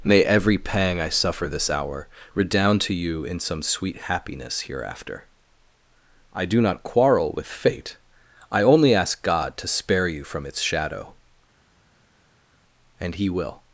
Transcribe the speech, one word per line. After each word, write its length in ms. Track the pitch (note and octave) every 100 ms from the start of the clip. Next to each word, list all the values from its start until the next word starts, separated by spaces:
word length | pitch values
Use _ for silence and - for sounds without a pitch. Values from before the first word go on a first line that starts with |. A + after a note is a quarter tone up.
May 200 | G2+ G2+
every 340 | D#2 G#2 G2+ G2
pang 420 | - G2+ F#2+ F2
I 100 | D#2+
suffer 380 | - F#2 - D2
this 220 | C#2+ -
hour, 380 | D2 C#2+ C#2+ - - -
redound 460 | - F#2 G2+ G2+ G#2
to 100 | -
you 320 | F2+ E2+ D#2+
in 160 | D2+ F2
some 200 | - E2
sweet 420 | - - F#2+ -
happiness 580 | - F2 - C2+ B1+ -
hereafter. 640 | - C2+ G#1 - - - - _ _ _ _ _ _ _ _ _ _
I 120 | F#2
do 160 | F2+ A2+
not 220 | A2 F2
quarrel 500 | - A#2+ C3+ G#2+ D#2+
with 120 | - -
fate, 500 | - B2 - - - _ _ _ _ -
I 140 | G#2
only 320 | G#2+ D#3 C#3+
ask 260 | G#2 F2+ -
God 360 | G2 E2 C#2 -
to 100 | -
spare 400 | - - F#2+ F2+
you 160 | D#2
from 220 | C#2+ D#2+
its 160 | C#2 -
shadow. 540 | - D#2+ D2+ D2+ - - _ _ _ _ _ _ _ _ _ _ _ _ _ _ _ _ _ _
And 160 | F2
He 140 | E2+ G2
will. 320 | F2+ C#2+ - _